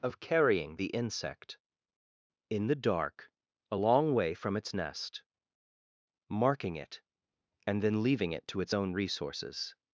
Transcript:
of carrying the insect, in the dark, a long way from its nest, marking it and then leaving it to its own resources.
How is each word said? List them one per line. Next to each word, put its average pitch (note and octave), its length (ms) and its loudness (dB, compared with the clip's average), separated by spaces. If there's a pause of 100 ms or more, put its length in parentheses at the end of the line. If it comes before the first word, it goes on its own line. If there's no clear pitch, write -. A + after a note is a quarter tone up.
of B2+ 180 -4
carrying A2 580 2
the G2 120 -2
insect, - 680 -4 (920)
in G#2+ 180 0
the D3 80 2
dark, F2+ 560 -2 (380)
a G#2+ 60 -2
long B2 420 4
way F2+ 200 2
from G2+ 220 -2
its - 160 -4
nest, - 520 -6 (1040)
marking G#2+ 480 0
it - 240 -12 (680)
and G2+ 140 0
then G#2+ 180 2
leaving A2 300 0
it D#2 160 -8
to F#2+ 140 -4
its F2+ 140 -2
own G2 200 0
resources. D2+ 840 -6 (180)